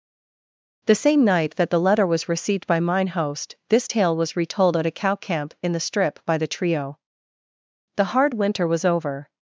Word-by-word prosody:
The 215 - +6
same 295 +5 +4
night 170 -7 +2
that 175 - +1
the 170 - +2
letter 195 +2 +3
was 165 0 -1
received 175 +3 -2
by 170 -1 +2
mine 180 +2 0
host, 150 -4 -4
this 230 +3 +3
tale 190 -8 +1
was 165 +1 -3
retold 175 +1 +1
at 165 0 -1
a 165 - -1
cow 195 +2 -1
camp 160 -6 -5
in 175 -1 -2
the 165 - -3
Strip 190 -2 -1
by 165 -1 +1
the 155 0 -2
trio. 150 -4 -3 1.0
The 200 -3 0
hard 260 +1 +2
winter 200 -4 0
was 165 +2 -1
over. 145 -5 -1
175 Hz, 190 wpm, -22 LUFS, 165-200 Hz, 1.0 s, The